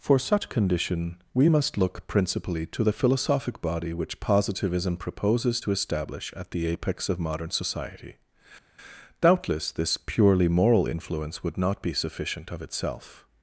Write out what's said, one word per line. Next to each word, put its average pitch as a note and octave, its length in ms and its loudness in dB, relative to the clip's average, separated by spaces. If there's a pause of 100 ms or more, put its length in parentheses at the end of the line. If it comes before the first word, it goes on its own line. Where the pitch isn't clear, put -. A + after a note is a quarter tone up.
For C#3 160 4
such - 320 0
condition F2 720 0 (100)
we C3+ 160 4
must D#3 320 2
look F#2+ 300 -2
principally F2+ 600 -2
to - 180 -2
the G#2 100 2
philosophic C3 680 0
body E2+ 320 -4
which E2 240 -6
Positivism F#2 760 0
proposes A#2 640 -2
to - 120 -4
establish D2+ 640 -4
at - 160 -10
the E2+ 160 -2
apex F2 420 -4
of F2+ 120 0
modern D#2+ 320 -4
society. - 640 -8 (1040)
Doubtless E3 500 2
this - 260 -2
purely G2 500 6
moral F2+ 380 4
influence D#2 560 -6
would E2+ 160 -4
not F#2 240 -2
be E2 120 -4
sufficient - 580 -6
of E2 100 -8
itself. - 640 -8 (160)